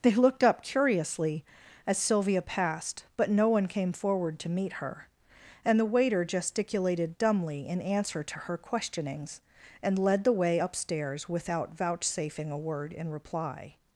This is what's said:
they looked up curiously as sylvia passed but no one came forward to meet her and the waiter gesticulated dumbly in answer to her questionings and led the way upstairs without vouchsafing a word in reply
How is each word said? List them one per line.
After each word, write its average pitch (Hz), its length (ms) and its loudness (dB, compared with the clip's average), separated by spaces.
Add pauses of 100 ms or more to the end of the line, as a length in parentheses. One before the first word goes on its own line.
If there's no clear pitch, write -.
they 247 100 6
looked 254 320 4
up 233 200 4
curiously 170 800 0 (420)
as 196 120 0
sylvia 202 440 2
passed - 640 -4 (120)
but 220 120 2
no 208 200 4
one 208 180 2
came 180 260 -2
forward 180 460 -2
to 165 100 -8
meet 185 240 -4
her - 340 -10 (560)
and 220 160 4
the 226 60 4
waiter 220 400 4
gesticulated 180 920 -2
dumbly 170 500 0
in 175 140 -4
answer 196 420 -2
to - 120 -10
her - 240 -6
questionings 151 840 -6 (420)
and 190 160 2
led 196 260 4
the 247 80 6
way 170 260 4
upstairs 151 720 -4
without 165 480 -4
vouchsafing 156 760 -4
a 143 60 -4
word 151 360 -6
in 160 180 -6
reply 151 680 -8 (180)